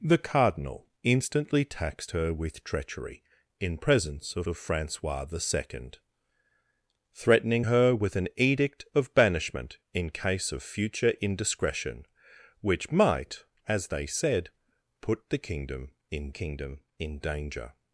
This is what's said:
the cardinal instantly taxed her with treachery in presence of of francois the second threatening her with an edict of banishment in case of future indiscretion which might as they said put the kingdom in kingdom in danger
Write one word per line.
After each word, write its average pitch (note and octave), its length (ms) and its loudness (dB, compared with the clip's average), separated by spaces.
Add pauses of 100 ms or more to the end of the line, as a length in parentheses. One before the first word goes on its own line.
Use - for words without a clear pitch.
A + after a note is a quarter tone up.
the E3 140 6
cardinal G2+ 680 0 (160)
instantly C#3+ 600 2
taxed - 460 -6
her E2 240 0
with D#2+ 300 -6
treachery - 580 -8 (380)
in F2 180 -2
presence E2 580 0
of F2 120 -4
of F2 120 -4
francois D#2 680 -4
the E2 140 -8
second - 600 -6 (1120)
threatening A#2 520 4
her B2 320 6
with G#2 220 0
an F#2 180 0
edict C3+ 600 2
of C#3 180 2
banishment E2 640 2 (160)
in F2 160 -2
case F#2+ 420 -2
of C2 120 -6
future A2 580 0
indiscretion F#2 840 -2 (560)
which F#2+ 280 0
might C3 540 2 (220)
as G#2+ 220 -2
they D2 180 -4
said G#2+ 420 -2 (540)
put - 260 -2
the C#3+ 100 -2
kingdom C2+ 520 -8 (200)
in C#2+ 200 -6
kingdom C#2 500 -8 (200)
in D2+ 200 -6
danger D2 560 -6 (220)